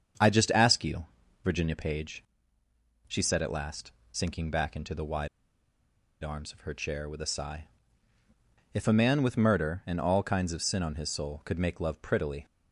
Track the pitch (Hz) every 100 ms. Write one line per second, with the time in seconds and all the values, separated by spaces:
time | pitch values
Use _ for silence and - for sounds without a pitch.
0 | _ - 107 107 - 107 120 - 78 76
1 | 82 _ _ _ - 85 80 78 80 76
2 | 78 - _ _ _ _ _ _ _ _
3 | _ - 92 85 76 76 73 - - _
4 | _ - 87 - 80 80 73 78 76 80
5 | 76 76 73 _ _ _ _ _ _ _
6 | _ _ 76 76 78 - - 73 - 73
7 | 76 78 78 - 73 76 - _ _ _
8 | _ _ _ _ _ _ _ 104 120 110
9 | 117 147 127 113 110 95 78 90 - 87
10 | 78 98 - 95 90 82 - 101 82 76
11 | 73 - 73 73 - 85 87 - 80 78
12 | - 110 76 71 - _ _